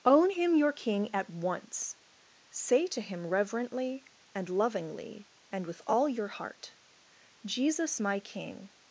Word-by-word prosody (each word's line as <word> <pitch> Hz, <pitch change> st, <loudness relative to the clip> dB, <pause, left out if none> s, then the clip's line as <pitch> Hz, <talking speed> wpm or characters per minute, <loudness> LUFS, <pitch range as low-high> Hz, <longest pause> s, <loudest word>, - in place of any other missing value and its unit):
Own 295 Hz, +9 st, +9 dB
Him 345 Hz, -3 st, +3 dB
your 295 Hz, -1 st, +6 dB
King 215 Hz, -7 st, -1 dB
at 195 Hz, -1 st, 0 dB
once; 180 Hz, 0 st, -3 dB, 0.5 s
say -, -, +3 dB
to 265 Hz, -9 st, -3 dB
Him 185 Hz, -5 st, -7 dB
reverently, 245 Hz, +7 st, -1 dB, 0.3 s
and 190 Hz, -3 st, -4 dB
lovingly, 205 Hz, +1 st, -2 dB, 0.2 s
and 190 Hz, -3 st, -4 dB
with 170 Hz, -1 st, -8 dB
all 240 Hz, +7 st, +5 dB
your 225 Hz, -7 st, -2 dB
heart," -, -, -10 dB, 0.7 s
Jesus, 300 Hz, -, +1 dB
my 200 Hz, -2 st, +1 dB
King 200 Hz, -1 st, -10 dB
220 Hz, 135 wpm, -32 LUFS, 195-270 Hz, 0.7 s, Own